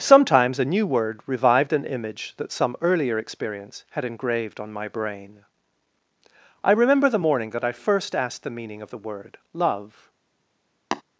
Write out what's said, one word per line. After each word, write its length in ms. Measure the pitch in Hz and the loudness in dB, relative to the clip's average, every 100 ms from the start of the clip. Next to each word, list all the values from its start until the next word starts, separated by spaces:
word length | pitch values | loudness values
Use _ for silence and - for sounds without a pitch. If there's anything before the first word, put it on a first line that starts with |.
Sometimes 540 | - 277 285 135 123 131 | 8 8 8 4 4 0
a 80 | |
new 220 | 131 190 202 | 0 0 2
word 320 | 127 110 110 - | 0 0 -6 -6
revived 440 | 127 123 123 147 | 2 4 4 2
an 140 | 147 | -2
image 480 | - 131 110 107 - - | -2 -6 -6 -10 -14 -10
that 140 | 165 | -10
some 240 | - 127 123 | -2 -2 0
earlier 380 | 170 180 131 110 | 0 0 0 -2
experience 640 | 110 - 113 104 104 - _ | -6 -8 -8 -8 -12 -18 _
had 120 | - | -8
engraved 560 | 123 113 127 117 110 - | -6 -6 -2 -2 -4 -10
on 140 | 107 | -10
my 140 | 107 107 | -10 -8
brain. 560 | 113 107 101 98 104 104 _ _ _ _ _ _ _ _ _ _ _ | -6 -6 -8 -16 -20 _ _ _ _ _ _ _ _ _ _ _ _
I 80 | - | 2
remember 360 | 214 240 277 269 | 4 4 4 2
the 120 | 220 | 2
morning 320 | 165 135 110 | 2 0 0
that 160 | 117 120 | -4 -4
I 80 | |
first 420 | 120 - 202 - 160 | -4 -2 -2 0 -4
asked 280 | 127 - | -4 -6
the 60 | 139 | -10
meaning 320 | 120 113 107 | -8 -10 -12
of 100 | 107 | -12
the 140 | 113 | -10
word, 340 | 107 101 101 - _ | -10 -10 -12 -20 _
"love." 520 | 170 170 104 104 _ _ _ _ _ _ _ _ _ _ - _ | -2 -2 -2 -8 _ _ _ _ _ _ _ _ _ _ -10 _